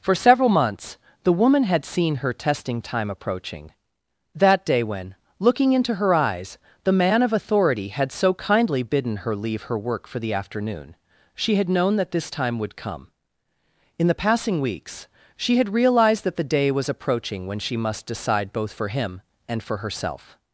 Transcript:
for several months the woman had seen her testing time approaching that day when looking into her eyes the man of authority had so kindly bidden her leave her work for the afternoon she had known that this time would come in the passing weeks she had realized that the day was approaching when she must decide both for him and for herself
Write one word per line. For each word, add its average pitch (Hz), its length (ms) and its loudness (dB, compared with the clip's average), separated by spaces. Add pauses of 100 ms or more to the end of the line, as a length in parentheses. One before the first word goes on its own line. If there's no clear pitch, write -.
for 190 140 2
several 247 340 6
months 131 480 0 (260)
the 180 100 4
woman 262 300 4
had 180 220 0
seen 160 320 0
her 127 160 -4
testing 127 480 -4
time 107 300 -6
approaching 92 600 -8 (640)
that 190 320 4
day 127 160 2
when 98 320 -6 (240)
looking 254 360 2
into 247 220 0
her 185 200 2
eyes 101 420 -2 (280)
the 190 60 4
man 190 300 4
of 247 100 2
authority 165 580 0
had 135 220 -2
so 190 220 2
kindly 202 480 0
bidden 123 360 -2
her 107 180 -4
leave 107 280 -4
her 117 140 -4
work 110 300 -4
for - 120 -10
the 110 140 -4
afternoon 98 600 -6 (400)
she - 180 -2
had 196 160 2
known 185 280 2
that 185 120 -2
this - 220 -4
time 120 300 -2
would 104 180 -6
come 73 320 -10 (880)
in 170 100 2
the 175 140 0
passing 208 400 0
weeks - 460 -6 (280)
she 240 220 0
had 208 160 0
realized 233 500 4
that 180 140 -2
the 165 60 -2
day 139 280 2
was 135 160 0
approaching 113 580 -4
when 101 140 -4
she 120 160 -6
must 110 300 -4
decide 104 480 -2
both 107 180 -4
for 107 160 -6
him 98 320 -4 (300)
and 117 120 -4
for 107 160 -6
herself 98 600 -8 (160)